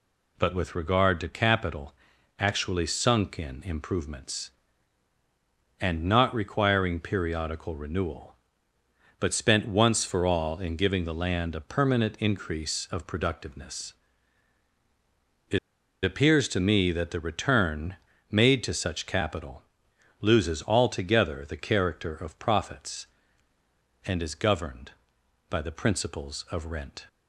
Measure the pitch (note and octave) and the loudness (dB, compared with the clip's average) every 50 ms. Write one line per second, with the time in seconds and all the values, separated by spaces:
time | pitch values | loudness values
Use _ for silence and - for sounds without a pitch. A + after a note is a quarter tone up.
0 | _ _ _ _ _ _ _ - - F2 F2 F#2 E2+ - - F2+ E2 E2 F#2 F#2 | _ _ _ _ _ _ _ -2 -2 0 0 -2 -4 -4 -4 -6 -2 2 4 4
1 | G2 F#2+ F#2 D#2 F2+ E2 - - A#2 A2+ A2+ A2 - E2 D2+ D2+ C#2+ - _ _ | 6 4 4 2 -4 -8 -2 0 4 4 4 4 2 -6 -6 -6 -12 -14 _ _
2 | _ _ _ _ _ _ _ - G2+ G2+ G2+ - - - F#2 F2 E2+ D#2+ - - | _ _ _ _ _ _ _ 0 0 0 0 0 -4 -2 -2 -2 -2 -2 -2 0
3 | - B2 A#2+ A2 F#2+ F2 - - E2 C2+ B1+ C2 - F#2 D#2+ D2+ - - G#2 F2 | 2 4 4 4 2 -2 -4 -10 -8 -8 -10 -10 -8 -6 -6 -6 -4 -4 -4 -4
4 | D2 D2 C#2 B1+ C2 - - - - - _ _ _ _ _ _ _ _ _ _ | -4 -6 -12 -12 -10 -10 -10 -10 -10 -12 _ _ _ _ _ _ _ _ _ _
5 | _ _ _ _ _ _ _ _ _ _ _ _ _ _ _ _ G#2 F#2 E2+ E2 | _ _ _ _ _ _ _ _ _ _ _ _ _ _ _ _ -2 -2 -2 0
6 | D#2+ F2+ G#2+ A#2+ C3 A#2 - A2+ G2 - - G#2+ G#2 G2+ G2+ G2 F#2+ F2+ E2+ E2 | 0 4 4 4 4 4 0 -4 -6 -4 0 2 4 4 4 4 2 0 -2 -4
7 | - - G#2+ G2 F2 E2 E2 E2 D#2+ D#2+ D#2+ D#2+ - F2 D#2+ D2 D2+ D2 D#2+ F#2+ | -4 -4 -2 -2 -2 -2 -2 -2 -4 -4 -6 -8 -8 -10 -10 -8 -8 -4 -2 -2
8 | F#2+ D#2+ C2 - - - - _ _ _ _ _ _ _ _ _ _ _ _ _ | -2 -2 -4 -10 -16 -20 -20 _ _ _ _ _ _ _ _ _ _ _ _ _
9 | _ _ _ _ - F2+ - - - A#2+ G#2+ G#2+ - A#2 F#2 G2+ A2+ A#2 A2 - | _ _ _ _ -4 -2 -2 0 4 4 4 4 4 2 2 4 4 4 4 0
10 | - - - F2+ F2 F2+ F2 E2 D#2+ D#2 D#2+ F2+ G2 E2 E2 D#2+ G2 F#2+ F#2+ F#2 | -2 -2 -2 0 2 2 2 2 0 -2 -4 -4 -6 -6 -2 0 0 2 2 0
11 | E2+ E2+ D#2+ D#2+ F2+ F2+ F2+ F2 E2+ E2+ D#2+ D#2+ - _ - - C#3+ C3+ C3 A#2+ | -2 -4 -4 -4 -2 -2 -2 -2 -4 -4 -6 -10 -12 _ 0 0 2 2 2 2
12 | A2+ G#2+ - - A2 G#2+ G2+ - - - E2+ D#2 D#2 D2+ - - - - - F2 | 0 0 -2 -2 0 0 0 -2 -4 -6 -6 -6 -4 -6 -6 -6 -6 -6 -8 -8
13 | - - - E2+ F2+ E2+ D#2 - - D#2 C#2 - D2+ D2 - - - - - _ | -6 -6 -4 -2 -2 -2 -2 -4 -12 -14 -14 -14 -16 -14 -12 -12 -14 -14 -16 _
14 | _ _ _ _ _ _ _ _ _ _ _ _ _ _ _ _ _ _ _ _ | _ _ _ _ _ _ _ _ _ _ _ _ _ _ _ _ _ _ _ _
15 | _ _ _ _ _ _ _ _ _ _ - F#2 _ _ _ _ _ _ _ _ | _ _ _ _ _ _ _ _ _ _ -2 -2 _ _ _ _ _ _ _ _
16 | - F#2 - - C3+ D3+ D#3+ D3 B2+ - - G2 F2+ G2 G#2+ G2+ F#2 F2+ E2 E2+ | -2 -2 0 2 4 6 6 4 2 2 0 2 4 4 4 4 4 4 2 0
17 | E2+ E2 - F2 D2+ E2 D#2+ - - - C3+ A#2 F#2+ D#2+ D2+ D2+ D2+ F2 - _ | -2 -2 -4 -6 -6 -6 -8 -2 0 4 4 4 4 2 0 -4 -6 -8 -8 _
18 | _ _ _ _ _ _ G#2 G#2 A2+ B2+ C3+ B2 A2+ - E2+ - - F2 E2 - | _ _ _ _ _ _ 4 6 6 6 6 4 0 -6 -6 -2 -4 -4 -4 -4
19 | - - - F#2 D#2+ D2+ - E2 - C#2 B1 A#1+ _ _ _ _ _ _ _ _ | -8 -2 0 0 0 0 -4 -8 -10 -10 -14 -16 _ _ _ _ _ _ _ _
20 | _ _ _ _ - G#2 A#2 A2+ F#2 F2 D#2+ D#2 - - G#2+ A#2+ B2+ A2+ - - | _ _ _ _ 4 6 6 6 6 2 -2 -4 0 2 4 4 4 4 0 -4
21 | F#2 F2 A2+ A#2 G2+ D#2 C#2+ C2+ D2 - E2 D#2 - - A2 G2+ F#2 F2+ E2 - | 0 2 4 4 4 2 -2 -10 -10 -10 -10 -12 -2 0 2 2 2 0 -2 -4
22 | - E2+ D#2 - F2+ E2 - _ - - A2 G2 - - D2+ C#2+ - - - - | -8 -10 -8 -8 -10 -12 -12 _ 0 2 2 2 0 -2 -16 -14 -14 -12 -12 -12
23 | - _ _ _ _ _ _ _ _ _ _ _ _ _ _ _ _ _ _ _ | -14 _ _ _ _ _ _ _ _ _ _ _ _ _ _ _ _ _ _ _
24 | _ - F#2 E2+ E2 D#2 - - - G#2+ G2+ E2+ F2 C#2+ B1 A#1+ C2+ - - _ | _ -4 -2 -2 -2 -4 -6 0 2 2 2 2 0 -10 -10 -14 -18 -20 -20 _
25 | _ _ _ _ _ _ _ _ _ _ - E2 D2 D#2+ D#2 - - A#2 F#2 - | _ _ _ _ _ _ _ _ _ _ -6 -4 -4 -6 -10 -2 0 0 0 0
26 | - - - D#2+ C#2+ C#2+ D2 - - - - F2 D2+ D#2+ D#2+ D#2 C#2+ C2 _ - | -4 -6 -8 -8 -10 -10 -12 -12 -10 -8 -8 -8 -6 -6 -8 -8 -8 -10 _ -18
27 | - - _ _ _ | -20 -20 _ _ _